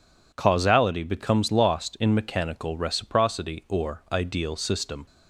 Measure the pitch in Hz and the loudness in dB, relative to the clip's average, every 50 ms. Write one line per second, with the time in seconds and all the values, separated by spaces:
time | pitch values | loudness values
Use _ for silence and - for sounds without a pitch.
0 | _ _ _ _ _ _ _ - - 101 90 90 90 98 107 135 123 98 85 85 | _ _ _ _ _ _ _ 2 4 4 4 4 4 4 4 4 4 2 0 -4
1 | 82 85 98 - - - 110 110 101 - 110 113 113 98 82 82 - - - - | -4 -6 -6 -6 0 2 2 2 2 2 2 2 4 2 2 0 -6 -12 -6 0
2 | 110 110 107 110 107 - - 95 85 82 78 _ - 82 80 82 85 80 - - | 2 2 2 2 0 -2 -4 -4 -4 -4 -6 _ -6 -6 -4 -2 -4 -4 -4 -6
3 | - _ - 135 135 - - - 85 82 80 78 _ _ 98 87 78 76 76 - | -8 _ 2 2 2 2 0 -6 -8 -8 -10 -10 _ _ -2 -2 -2 -4 -6 -10
4 | _ _ - 92 90 90 92 87 80 78 78 - - - 98 - - - 76 71 | _ _ -2 -2 -2 -2 -2 -2 -2 -2 -4 -6 -4 -4 -2 -4 -4 -8 -10 -12
5 | 71 _ _ _ _ | -12 _ _ _ _